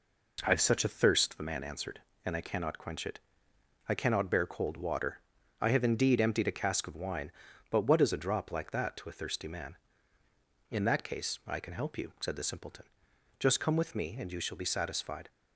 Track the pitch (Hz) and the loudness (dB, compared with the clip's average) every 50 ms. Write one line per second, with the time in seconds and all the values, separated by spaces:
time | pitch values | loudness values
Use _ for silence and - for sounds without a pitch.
0 | _ _ _ _ _ _ _ - - - 92 - - - 117 - - 104 - - | _ _ _ _ _ _ _ -4 2 2 4 4 6 4 4 4 2 -2 2 6
1 | - 104 85 - - - - - 78 80 80 67 71 71 73 - - - - - | 6 8 8 6 2 0 -2 -6 -6 -4 -4 -4 -4 -6 -8 -8 -8 -8 -10 -12
2 | _ _ _ _ _ 92 82 85 - - - 92 87 78 - - - - 82 - | _ _ _ _ _ -4 -4 -4 -4 -4 -4 -2 -2 -2 -4 -4 -8 -8 -6 -4
3 | - - - - _ _ _ _ _ _ _ _ _ _ _ _ _ - 107 - | -6 -6 -8 -8 _ _ _ _ _ _ _ _ _ _ _ _ _ -4 -2 0
4 | - 127 117 101 98 90 104 92 87 - - - 98 78 76 76 87 85 76 65 | 2 2 2 2 2 4 2 2 2 0 -2 -2 -2 -2 -2 -4 -2 -2 -2 0
5 | 64 71 - - _ _ _ _ _ _ _ _ - 113 123 127 117 117 117 110 | -2 -4 -4 -8 _ _ _ _ _ _ _ _ 0 2 2 4 4 2 4 4
6 | 131 135 127 107 110 113 107 110 101 101 - - - 98 92 - - - 76 80 | 6 4 6 4 4 2 2 2 0 0 0 0 0 0 0 0 -4 -6 -8 -6
7 | 90 95 90 78 71 76 _ - - - - - _ _ - 110 104 120 156 160 | -6 -4 -4 -4 -6 -8 _ -16 -20 -20 -20 -20 _ _ 2 2 6 6 6 6
8 | 147 107 95 80 80 92 104 101 - - 87 78 80 - - 123 123 - - - | 6 4 2 -2 0 0 0 0 -2 -2 -4 -4 -4 -2 -4 -2 -2 -4 -6 -8
9 | - 85 - - 80 80 - - - 78 82 87 71 69 - - _ _ _ _ | -12 -12 -8 -8 -6 -6 -6 -6 -6 -8 -8 -8 -10 -12 -12 -16 _ _ _ _
10 | _ _ _ _ _ _ _ _ _ _ _ _ _ _ - 104 98 110 135 - | _ _ _ _ _ _ _ _ _ _ _ _ _ _ -2 2 2 2 2 0
11 | - - - - - - - - _ - 80 80 - - 87 87 131 156 - - | -2 -6 -6 -4 -4 -6 -8 -8 _ -6 -6 -4 -4 -6 -4 -4 -4 -4 -4 -6
12 | 78 80 - _ - - 76 71 69 - - 85 - 85 - - - _ _ _ | -8 -8 -8 _ -6 -4 -4 -4 -4 -6 -6 -6 -10 -12 -12 -14 -20 _ _ _
13 | _ _ _ _ _ _ _ _ - 135 - - - 156 156 165 165 - - 107 | _ _ _ _ _ _ _ _ 2 2 2 4 2 2 2 2 2 0 -2 -4
14 | 82 76 101 127 110 90 90 87 - - - 82 92 - - 98 85 85 78 - | -4 -2 -4 -6 -6 -6 -4 -6 -6 -6 -6 -6 -4 -2 0 0 -2 -2 -4 -6
15 | - - 73 78 78 - _ _ _ _ _ | -6 -6 -10 -10 -10 -16 _ _ _ _ _